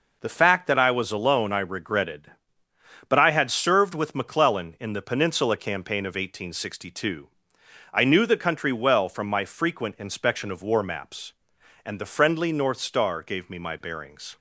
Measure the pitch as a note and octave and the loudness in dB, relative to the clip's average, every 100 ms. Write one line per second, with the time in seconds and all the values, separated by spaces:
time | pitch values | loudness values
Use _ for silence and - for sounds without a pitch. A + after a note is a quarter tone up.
0 | _ _ A#2 - E3+ F3+ - C3 B2+ B2 | _ _ -12 2 4 4 2 4 4 2
1 | A2 G#2 A#2+ C3+ G#2 G2+ F#2 F#2 D2+ G#2 | -2 0 2 2 2 -2 -4 -8 -2 0
2 | F2 D2 - _ _ _ _ _ _ - | 0 -6 -16 _ _ _ _ _ _ -20
3 | _ C3+ D#3 D3+ C3+ - F3 F#3+ G3+ F3 | _ 4 6 4 0 0 2 4 2 -2
4 | D#3 C3+ B2+ D#3 C#3+ G2+ E2+ - A2+ G2+ | -4 -4 -4 4 4 4 -6 -10 -6 -6
5 | - B2 E3 - B2+ G#2 - G2 F2 G2+ | -4 0 0 0 0 -2 -2 -6 -4 -4
6 | G2 F#2+ F#2+ - F2+ D#2+ F#2+ - F2+ - | -4 -6 -8 -8 -10 -8 -10 -10 -14 -6
7 | G#2+ D#2+ C#2+ _ _ _ _ - - G#2 | -4 -4 -12 _ _ _ _ -20 -4 2
8 | B2+ E3 A3 A3+ F3 D#3 D3 A#2+ C3 A#2+ | 4 4 4 2 0 -2 -4 0 4 4
9 | F#2+ - G#2 G2+ F#2+ - E3 - A2 - | 2 -4 -2 -2 -4 -4 -4 -2 -6 -6
10 | G2+ - B2 - G#2 F2+ G2 A2+ F#2+ D#2+ | -10 -2 -2 -2 -8 -8 0 0 0 -8
11 | - - - _ _ _ _ _ - G#2 | -10 -16 -16 _ _ _ _ _ -12 -10
12 | G2+ - D3+ E3 E3+ D3+ C3+ B2+ - C3 | -8 2 2 4 -2 0 -2 -2 -4 0
13 | G#2 E2 E2+ G2 F2 F2+ E2+ D#2+ E2+ D#2+ | 0 -2 -6 -8 -8 -10 -8 -8 -8 -10
14 | C#2+ D2 - - | -12 -16 -18 -16